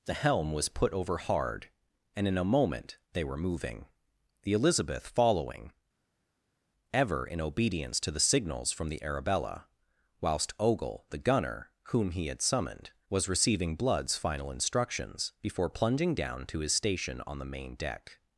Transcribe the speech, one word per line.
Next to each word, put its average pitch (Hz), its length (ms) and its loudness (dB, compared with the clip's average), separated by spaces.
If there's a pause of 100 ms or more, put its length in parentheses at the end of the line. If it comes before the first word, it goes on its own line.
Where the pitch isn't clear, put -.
The - 100 -2
helm 98 360 2
was 76 180 0
put - 240 0
over 92 260 0
hard, 64 500 -2 (460)
and 101 120 2
in 92 100 2
a 92 140 2
moment 110 460 2 (160)
they 85 100 0
were 69 140 -2
moving, 73 480 -4 (560)
the 98 120 0
Elizabeth 107 540 2
following, 85 680 2 (1200)
ever 90 340 2
in 82 140 -6
obedience 80 600 0
to - 120 -2
the 73 80 -4
signals 80 500 2
from 78 200 -4
the 76 120 -6
Arabella, 71 640 -2 (540)
whilst 78 400 0
Ogle 98 480 0
the 76 100 -8
gunner, 71 520 0 (140)
whom 104 260 2
he 85 160 -2
had 65 160 -4
summoned, 82 500 -2 (160)
was 95 220 0
receiving 87 460 2
Blood's 87 420 0
final 69 340 -2
instructions - 880 -2
before 92 300 0
plunging 139 440 2
down 65 340 -4
to - 100 -6
his 76 160 0
station 82 520 0
on 71 120 -8
the 67 120 -6
main 65 260 -8
deck. - 440 -8 (180)